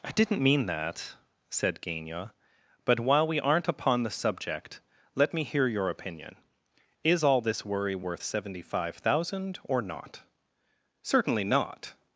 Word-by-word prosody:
"I -, -, -6 dB
didn't 215 Hz, -4 st, +3 dB
mean 135 Hz, -1 st, +5 dB
that," 80 Hz, +2 st, -4 dB, 0.3 s
said -, -, -1 dB
Gania; 85 Hz, +4 st, -6 dB, 0.5 s
"but 120 Hz, -1 st, +5 dB
while 140 Hz, +6 st, +4 dB
we 160 Hz, -1 st, +1 dB
aren't 155 Hz, +5 st, +2 dB
upon 130 Hz, -7 st, +2 dB
the 115 Hz, -, -2 dB
subject, -, -, -4 dB, 0.3 s
let 145 Hz, +4 st, +3 dB
me 160 Hz, -2 st, 0 dB
hear 140 Hz, -1 st, +1 dB
your 105 Hz, -5 st, 0 dB
opinion. 85 Hz, -5 st, -9 dB, 0.7 s
Is 165 Hz, 0 st, +4 dB
all 135 Hz, -3 st, +6 dB
this 110 Hz, -1 st, -1 dB
worry 100 Hz, -1 st, -1 dB
worth 90 Hz, -2 st, -6 dB
seventy 100 Hz, -4 st, -4 dB
five 85 Hz, 0 st, -4 dB
thousand 185 Hz, -, -1 dB
or 130 Hz, -2 st, 0 dB
not?" 95 Hz, -4 st, -10 dB, 0.8 s
"Certainly 105 Hz, -, +2 dB
not." 100 Hz, -, -1 dB
120 Hz, 150 wpm, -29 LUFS, 95-150 Hz, 0.8 s, all